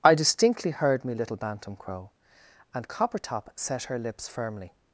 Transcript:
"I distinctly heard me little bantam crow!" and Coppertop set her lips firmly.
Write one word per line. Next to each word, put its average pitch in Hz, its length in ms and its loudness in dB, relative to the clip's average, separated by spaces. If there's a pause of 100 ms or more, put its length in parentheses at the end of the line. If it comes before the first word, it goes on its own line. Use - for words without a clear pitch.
"I 160 120 12
distinctly 180 560 2
heard 135 340 0
me 127 80 -4
little 113 240 -4
bantam 101 380 -8
crow!" 95 360 -12 (640)
and 120 140 -8
Coppertop - 720 -4
set 127 260 -4
her 123 140 -4
lips 113 300 -8
firmly. 107 480 -8 (160)